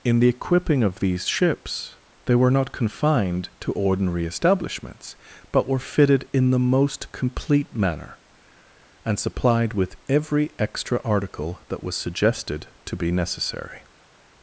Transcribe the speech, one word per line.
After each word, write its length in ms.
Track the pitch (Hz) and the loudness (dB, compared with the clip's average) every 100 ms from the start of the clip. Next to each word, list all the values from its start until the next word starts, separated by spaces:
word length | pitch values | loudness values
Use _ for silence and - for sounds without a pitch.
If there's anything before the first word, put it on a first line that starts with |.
In 160 | 127 117 | 2 4
the 100 | 123 | 4
equipping 520 | 123 - 175 175 143 | 2 0 0 2 2
of 180 | 107 - | 2 2
these 280 | 95 90 - | 0 0 -2
ships, 720 | - 175 - - - - - _ _ | 0 0 0 -6 -10 -12 -18 _ _
they 80 | - | 0
were 160 | 120 127 | 4 4
not 220 | 135 131 | 4 0
confined 800 | - 110 - 151 147 95 90 90 _ | -2 -4 0 0 2 0 -2 -6 _
to 120 | - | -6
ordinary 520 | - 98 95 95 87 | 0 0 2 0 0
establishments, 920 | 82 - 170 190 - - - - - - - - - | -4 0 0 2 -2 -8 -12 -16 -20 -20 -20 -20 -2
but 160 | 139 120 | 0 0
were 180 | 131 | -2
fitted 420 | - - 143 135 - | 0 4 4 4 2
in 160 | 135 127 | 0 2
the 100 | 127 | 2
most 520 | 123 131 143 - - | 2 2 2 -2 -14
complete 640 | - 127 - - 147 139 | -6 -4 -4 0 0 0
manner, 440 | 120 95 76 73 - _ _ _ _ _ _ _ _ | -2 -2 -2 -10 -18 _ _ _ _ _ _ _ _
and 140 | 117 104 | -4 -2
supplied 560 | - - 123 117 113 | -2 0 2 2 0
with 220 | 104 92 - - | 0 -2 -4 0
every 400 | 143 151 147 147 - | 0 0 -2 -2 -2
extra 420 | 107 - - 123 | -4 -4 -4 -4
article 560 | 120 104 95 - 78 92 - | 0 0 0 -6 -6 -6 -8
that 160 | - | -8
was 120 | - | -6
suggested 720 | - 87 85 107 120 - 78 - _ | -6 -6 2 2 2 -6 -8 -8 _
to 100 | - | -10
be 160 | 90 85 | -4 0
necessary. 720 | 90 85 - - - - - - _ _ _ _ _ | 0 -2 -4 -6 -6 -12 -16 -20 _ _ _ _ _